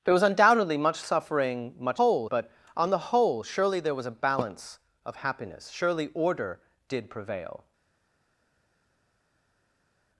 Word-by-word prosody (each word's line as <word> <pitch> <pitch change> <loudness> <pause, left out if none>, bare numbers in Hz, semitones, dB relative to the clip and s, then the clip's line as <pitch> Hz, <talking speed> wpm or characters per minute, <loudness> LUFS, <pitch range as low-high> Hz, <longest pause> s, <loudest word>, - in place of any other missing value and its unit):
There 180 - +5
was 180 - +4
undoubtedly 205 -4 +6
much 160 +2 +2
suffering, 135 -8 -2
much 125 - -2
whole, 235 - +3
but, 115 +2 -3 0.2
on 165 +2 +1
the 190 -2 -1
whole, 235 - +3
surely 190 - 0
there 155 -3 -2
was 130 -2 -7
a - - -6
balance 120 -5 -3 0.3
of - - -11
happiness, - - -7
surely 175 -4 -2
order 170 +1 -2 0.3
did - - -6
prevail. - - -10
160 Hz, 130 wpm, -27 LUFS, 125-190 Hz, 0.3 s, undoubtedly